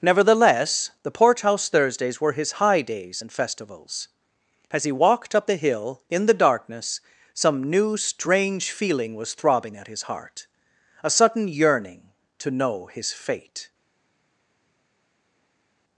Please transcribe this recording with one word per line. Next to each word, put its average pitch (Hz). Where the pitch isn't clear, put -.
Nevertheless, 185
the 143
Porch 240
House 202
Thursdays 131
were 151
his 139
high 202
days 98
and 113
festivals. 104
As 151
he 143
walked 185
up 208
the 202
hill, 131
in 190
the 220
darkness, 120
some 139
new, 214
strange 190
feeling 127
was 110
throbbing 117
at 98
his 110
heart; -
a 156
sudden 226
yearning 143
to 143
know 123
his -
fate. -